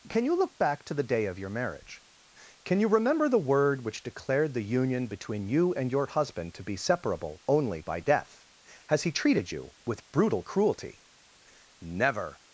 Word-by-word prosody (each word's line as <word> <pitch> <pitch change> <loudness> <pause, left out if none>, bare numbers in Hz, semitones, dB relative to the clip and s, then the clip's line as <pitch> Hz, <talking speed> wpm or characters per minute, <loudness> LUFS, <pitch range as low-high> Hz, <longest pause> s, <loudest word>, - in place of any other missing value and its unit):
"Can 225 +2 +1
you 330 +5 +3
look 375 0 0
back 145 0 +1
to - - -6
the 145 - 0
day 110 -3 0
of 95 -2 -6
your 95 0 -8
marriage? 115 -7 -7 0.6
Can 180 +2 +2
you 220 - +4
remember 270 +8 +4
the 250 - +5
word 140 - +3
which 110 - -6
declared 135 +4 -1
the 120 - -1
union 125 +3 0
between 105 -2 -7
you 170 - +3
and 130 -2 -2
your 140 0 +1
husband 115 - -3
to - - -13
be 100 +1 -6
separable 75 -4 -2
only 130 - +2
by - - -5
death? - - 0 0.4
Has 150 -1 +3
he 170 - 0
treated 285 - +2
you - - -9
with - - -6
brutal 220 - +2
cruelty?" 200 +2 -1 0.8
"Never!" 85 +1 -1
135 Hz, 180 wpm, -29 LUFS, 110-180 Hz, 0.8 s, the